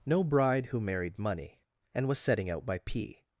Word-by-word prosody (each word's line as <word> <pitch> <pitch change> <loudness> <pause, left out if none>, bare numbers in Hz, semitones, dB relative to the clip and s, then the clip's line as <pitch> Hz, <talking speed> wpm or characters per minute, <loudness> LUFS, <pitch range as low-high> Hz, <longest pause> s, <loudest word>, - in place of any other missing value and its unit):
No 165 +7 +4
bride 135 -5 +4
who 125 -2 -2
married 95 -4 -3
money, 105 -5 -5 0.3
and 125 +2 0
was 140 0 +2
setting 105 -9 +3
out 85 - -5
by - - -2
P. - - -8
125 Hz, 195 wpm, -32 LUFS, 95-135 Hz, 0.3 s, No